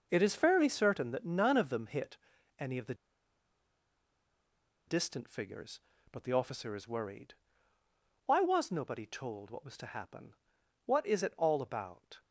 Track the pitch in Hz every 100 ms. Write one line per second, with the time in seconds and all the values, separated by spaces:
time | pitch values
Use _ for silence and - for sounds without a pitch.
0 | _ 175 202 - 320 370 302 - 208 196
1 | 123 127 170 175 226 269 147 120 110 143
2 | - - _ _ _ _ 135 127 110 123
3 | _ _ _ _ _ _ _ _ _ _
4 | _ _ _ _ _ _ _ _ _ 160
5 | - 135 - - 98 101 - - _ _
6 | _ 123 123 127 123 120 117 104 110 117
7 | 104 101 - - _ _ _ _ _ _
8 | _ _ - 311 359 370 - 170 127 120
9 | 107 - 127 104 104 113 135 - 117 113
10 | 95 - - _ _ _ _ _ - 277
11 | 302 202 185 - 165 151 127 117 92 87
12 | _ - _